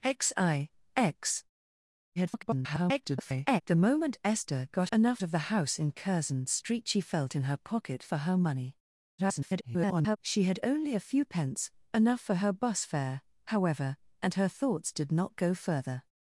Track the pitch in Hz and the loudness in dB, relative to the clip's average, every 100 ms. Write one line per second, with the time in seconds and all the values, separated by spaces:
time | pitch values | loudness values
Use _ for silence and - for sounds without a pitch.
0 | 262 262 - - 180 143 147 _ _ - | -2 0 -2 2 2 2 -2 _ _ 2
1 | 202 - - - _ _ _ _ _ _ | 2 2 -4 -4 _ _ _ _ _ _
2 | _ 175 180 - - 131 131 151 175 277 | _ -2 -2 -2 -2 -2 -2 0 2 0
3 | - 135 - 131 147 226 - 170 202 302 | 0 -4 -2 -2 2 0 4 4 6 4
4 | 311 - 202 214 - 139 131 - 180 220 | 0 -2 -2 -2 -2 -4 -2 -2 2 4
5 | 233 247 175 165 151 214 143 - 151 - | 4 2 -2 -2 0 0 0 0 -2 -2
6 | 196 180 147 131 131 - - 233 - 208 | -2 0 0 -2 -2 -4 -2 -4 0 -2
7 | - 170 131 151 135 143 - 226 - 127 | 0 -2 0 -2 -2 -4 -4 -6 -4 -10
8 | - 156 156 185 170 131 127 - _ _ | -4 -2 0 2 2 0 -6 -10 _ _
9 | _ - 190 170 135 185 - 170 196 180 | _ -2 -2 0 -4 -4 -2 0 2 2
10 | 156 214 - 214 185 185 240 302 302 214 | 0 0 -2 0 2 0 -2 -2 -2 -4
11 | - 269 285 175 135 - - - _ 220 | -2 -2 0 -2 -2 -4 -10 -12 _ 4
12 | 226 247 - 180 202 196 247 190 - 151 | 4 2 -2 0 0 0 -2 -2 -2 -2
13 | 131 135 _ _ - 214 180 147 135 143 | -2 -4 _ _ -4 0 2 0 -2 -4
14 | - _ 185 185 190 - 269 190 - - | -14 _ -2 2 0 0 0 0 -4 -6
15 | 143 160 190 - 175 180 - 147 131 127 | 0 0 0 -2 -2 0 -2 -2 -2 -8
16 | _ _ | _ _